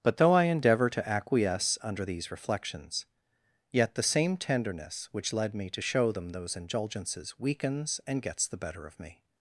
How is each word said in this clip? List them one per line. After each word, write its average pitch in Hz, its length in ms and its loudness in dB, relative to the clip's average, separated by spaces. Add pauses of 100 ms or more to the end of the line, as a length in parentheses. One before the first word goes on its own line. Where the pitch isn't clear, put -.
But 117 140 4
though 165 160 8
I 180 120 6
endeavor 123 440 6
to - 180 -2
acquiesce 104 720 2
under 104 240 -4
these 90 280 -6
reflections, 87 760 -6 (680)
yet 120 240 2
the 120 80 -2
same 175 340 2
tenderness 107 760 -4
which 104 220 -4
led 110 200 0
me 101 180 -4
to 104 100 -6
show 117 340 2
them 87 180 -6
those 90 240 -8
indulgences 95 840 -6
weakens 143 680 -2
and 135 160 -2
gets - 240 -4
the 110 100 -8
better 82 300 -8
of - 140 -16
me. 78 220 -14 (180)